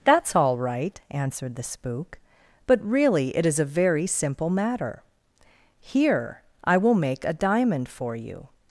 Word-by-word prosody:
"That's 300 +5 +5
all 125 -2 +4
right," 125 +9 -4
answered 135 -3 -5
the 125 - -8
spook; 125 +6 -8 0.5
"but 255 -4 +4
really 220 - +2
it 165 - +2
is 160 -1 +2
a 145 -1 -1
very 175 -2 +2
simple 155 -2 -1
matter. 210 +7 -2 0.8
Here; 285 +1 0 0.2
I 180 - +4
will 230 +5 +4
make 135 -8 -1
a 160 - -1
diamond 195 - +1
for 120 -2 -7
you." 115 0 -13
165 Hz, 150 wpm, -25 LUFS, 130-215 Hz, 0.8 s, That's